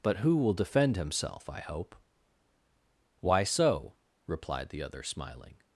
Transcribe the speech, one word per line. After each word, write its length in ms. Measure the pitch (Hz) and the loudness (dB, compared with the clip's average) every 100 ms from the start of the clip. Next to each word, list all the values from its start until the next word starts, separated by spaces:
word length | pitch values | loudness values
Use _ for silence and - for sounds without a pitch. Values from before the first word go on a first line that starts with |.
"But 160 | 107 92 | 0 2
who 180 | 143 165 | 2 4
will 160 | 117 | 4
defend 420 | 95 98 139 143 | 2 2 4 4
himself, 540 | 98 76 - - - - | 2 -2 -2 -4 -8 -12
I 100 | - | -12
hope." 360 | - 78 - - _ _ _ _ _ _ _ _ _ _ _ _ | -8 -8 -8 -12 _ _ _ _ _ _ _ _ _ _ _ _
"Why 240 | 90 92 | 2 4
so?" 520 | 101 - 160 78 - _ _ _ | 4 4 4 2 -4 _ _ _
replied 440 | - 80 - 67 67 | -8 -6 -4 -6 -6
the 120 | 73 | -8
other 200 | 69 67 | -8 -10
smiling. 580 | - - 67 64 - - _ | -10 -8 -10 -12 -18 -20 _